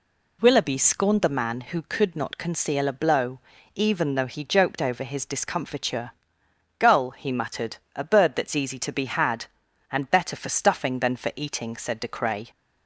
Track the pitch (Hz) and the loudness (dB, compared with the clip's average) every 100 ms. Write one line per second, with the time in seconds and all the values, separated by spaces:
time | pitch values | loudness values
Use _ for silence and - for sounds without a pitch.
0 | _ _ _ _ 233 254 143 131 - - | _ _ _ _ 6 6 2 0 0 2
1 | 202 208 160 139 117 117 - 170 - - | 2 4 2 0 -2 -4 -6 -8 -6 -2
2 | 202 156 123 - 170 170 - 139 139 131 | 0 0 -6 -6 -6 -4 -2 0 -2 0
3 | 160 147 123 131 _ - _ - 214 180 | 2 2 2 -6 _ -20 _ 0 0 2
4 | 151 135 127 - 147 196 185 - 139 120 | 0 0 -2 -6 0 2 2 2 -2 -2
5 | 127 139 - 135 - 175 - 143 - 123 | -6 -6 -6 -6 -4 -6 -6 -6 -4 -6
6 | 120 _ _ _ _ _ _ _ 233 160 | -8 _ _ _ _ _ _ _ 6 6
7 | 127 - 139 123 113 - 113 - _ - | 2 -6 -4 -2 -4 -4 -6 -8 _ -10
8 | 143 214 170 - - 151 131 131 - 139 | 4 4 6 0 -2 -2 -4 -6 -6 -4
9 | 131 - 147 117 - _ _ _ _ 139 | -4 0 0 -2 -8 _ _ _ _ -6
10 | 139 185 - - - - 202 - 135 127 | 2 2 2 -8 -6 2 2 2 -4 0
11 | 123 123 - - 147 - 113 120 - 113 | -2 0 -6 -6 -8 -6 -8 -8 -8 -6
12 | 120 - 117 104 113 _ _ _ | -8 -4 -4 -4 -8 _ _ _